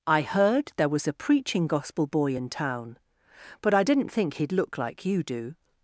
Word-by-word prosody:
I 155 Hz, -1 st, +5 dB
heard 205 Hz, -, +3 dB
there 150 Hz, -2 st, +3 dB
was 150 Hz, +1 st, -1 dB
a 155 Hz, -, 0 dB
preaching 260 Hz, -, +1 dB
gospel 150 Hz, 0 st, -2 dB
boy 145 Hz, -3 st, 0 dB
in 125 Hz, 0 st, -5 dB
town, 125 Hz, -4 st, -5 dB, 0.6 s
but 210 Hz, -1 st, +2 dB
I 195 Hz, 0 st, +6 dB
didn't 275 Hz, -1 st, +3 dB
think 195 Hz, -11 st, -1 dB
he'd 150 Hz, +2 st, -3 dB
look 190 Hz, -, -1 dB
like 185 Hz, -, -6 dB
you 190 Hz, -2 st, 0 dB
do. 125 Hz, 0 st, -8 dB
155 Hz, 195 wpm, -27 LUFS, 145-200 Hz, 0.6 s, I